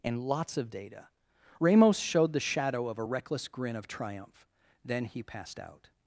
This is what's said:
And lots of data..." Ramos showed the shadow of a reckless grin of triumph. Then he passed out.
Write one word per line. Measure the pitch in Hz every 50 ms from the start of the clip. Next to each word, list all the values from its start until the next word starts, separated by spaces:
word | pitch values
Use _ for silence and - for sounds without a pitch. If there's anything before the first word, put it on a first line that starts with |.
| -
And | 117 120 120
lots | 123 131 139 151 165 - -
of | 151 120 113
data..." | 110 95 101 107 104 95 - _ _ _ _ _ _ _ _ _ _ _
Ramos | 165 170 196 220 220 220 196 -
showed | - - - 165 160 160 156
the | 143
shadow | - - - 151 139 135 127 123 123
of | 117 110 110
a |
reckless | 113 110 127 127 - - 156 131 -
grin | - - 131 127 120 117
of | 110 104
triumph. | - - - 120 104 101 98 98 _ _ _ _ _ _ _ _ _ _ _ _
Then | 123 120 123 123
he | 107 - 123
passed | 113 - - 107 92 - -
out. | - - 85 71 _ _ _ _ _ _